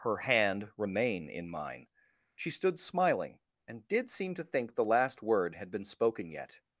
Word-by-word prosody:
Her - - 0
hand 105 0 +3
remain 100 -5 -1
in 85 0 -9
mine; 85 - -8 0.5
she 165 - -4
stood 180 +3 0
smiling, 185 -1 +1 0.3
and 110 -1 -14
did 245 +3 +1
seem 190 -5 -1
to 170 - -7
think 150 -7 -3
the - - +2
last 125 +4 +3
word 110 -5 +2
had 100 -3 -12
been 100 +2 -6
spoken 110 -5 -1
yet. 75 - -12
115 Hz, 175 wpm, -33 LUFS, -, 0.5 s, hand